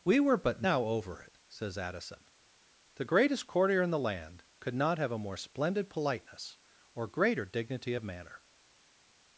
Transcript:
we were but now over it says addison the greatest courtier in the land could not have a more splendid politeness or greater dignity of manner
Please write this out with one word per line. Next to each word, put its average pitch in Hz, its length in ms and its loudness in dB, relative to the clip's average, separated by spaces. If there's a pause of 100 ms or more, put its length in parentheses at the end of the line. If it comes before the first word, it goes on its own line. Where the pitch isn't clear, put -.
we 220 160 6
were 277 180 6
but 123 260 0
now 151 220 2
over 101 360 -2
it - 160 -20 (100)
says 98 300 -6
addison 90 480 -8 (720)
the 135 100 -2
greatest 240 440 2
courtier 190 340 4
in 180 80 2
the 160 100 0
land 90 460 -4 (140)
could 123 160 -4
not 151 240 2
have 131 120 0
a 110 120 -4
more 95 140 -6
splendid 190 520 -2
politeness - 680 -4 (360)
or 113 140 -4
greater 180 380 0
dignity 120 500 -4
of 120 100 -2
manner 87 380 -10 (960)